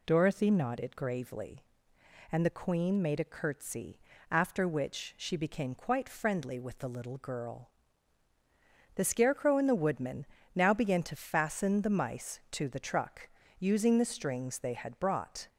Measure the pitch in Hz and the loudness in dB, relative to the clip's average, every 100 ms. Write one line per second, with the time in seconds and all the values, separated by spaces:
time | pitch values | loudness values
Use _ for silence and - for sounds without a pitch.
0 | - 165 190 - 208 202 127 120 131 - | 4 6 6 4 4 4 2 -2 -6 -4
1 | 135 123 123 110 95 131 _ _ _ _ | -4 -2 -6 -8 -10 -12 _ _ _ _
2 | - - - 160 170 - - 170 175 202 | -20 -20 -2 2 2 0 -2 0 2 2
3 | 165 147 160 - 156 135 - 120 - - | 0 0 -4 -4 -4 -4 -8 -10 -10 -16
4 | - - - 165 180 - 180 151 139 - | -20 -20 -2 0 0 0 0 0 -2 -4
5 | - - - 170 156 - 131 127 - 262 | -12 -12 -6 -2 -2 -2 -4 -4 -2 -2
6 | - - 220 190 - 127 123 - 131 123 | -2 -2 0 0 -2 -6 -8 -8 -8 -6
7 | 120 131 - 123 120 117 123 _ _ _ | -8 -10 -8 -6 -6 -10 -16 _ _ _
8 | _ _ _ _ _ _ _ _ _ - | _ _ _ _ _ _ _ _ _ -2
9 | 185 - 240 285 294 277 277 226 151 - | -2 4 4 4 4 4 4 4 2 0
10 | 127 131 - - _ 185 185 214 214 180 | -6 -6 -12 -18 _ 4 4 4 4 2
11 | 156 151 - 165 156 - 196 202 208 196 | 0 -10 -2 0 0 0 0 2 2 0
12 | 123 127 - - - - 143 131 - 165 | 0 -4 -10 -14 -12 -6 -4 -4 -2 -2
13 | 117 - - _ _ - 185 214 233 233 | -2 -12 -20 _ _ -4 0 4 6 4
14 | 240 - 147 127 127 - 127 117 117 - | 2 -2 -4 -4 -6 -6 -6 -6 -8 -2
15 | 185 160 82 - - | -2 0 -4 -12 -14